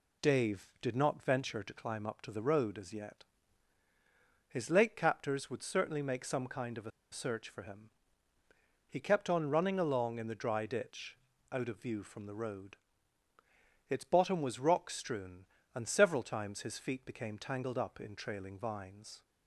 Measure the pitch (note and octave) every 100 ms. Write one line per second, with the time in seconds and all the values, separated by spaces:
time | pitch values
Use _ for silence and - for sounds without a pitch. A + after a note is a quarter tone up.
0 | _ _ D3+ C3+ A2+ G2 - _ B2+ A2+
1 | D3 - - C3 C3+ A2 - - A#2 A2
2 | G#2+ - - G#2+ A#2 D#3 A2 G2 F#2 G#2+
3 | G#2 - - _ _ _ _ _ _ _
4 | _ _ _ _ _ C3 A2+ E3+ A3+ -
5 | E3 - C#3+ C#3 - B2 - F#3+ F#3 D3+
6 | C#3 B2+ - C#3+ B2+ C#3 A#2+ A#2 G#2+ _
7 | _ - C#3 A2+ - - F#2+ G2+ G#2+ _
8 | _ _ _ _ _ _ _ _ _ C#3
9 | - G3+ - F3 D3 D3+ F#3+ F#3+ D#3+ C3
10 | A#2 A#2 A2+ A2 B2 G#2+ A2 A#2 - -
11 | - - _ _ _ B2+ A#2+ G2+ B2+ G#2+
12 | F#2 - G2+ G2+ A2+ G2 G2 - _ _
13 | _ _ _ _ _ _ _ _ _ C3
14 | - F3 F#3 F#3+ C3+ A2+ C#3+ F3 - -
15 | - A2 F#2 F2+ F#2+ _ _ B2 A2+ -
16 | G3+ D3 - A2+ G2+ G2+ A#2 - - C3
17 | - - A2 G#2 - C3+ B2+ B2 G2+ -
18 | G#2+ G2+ - G2+ F#2+ G2 A#2 G#2 F#2 G2+
19 | G#2+ - _ _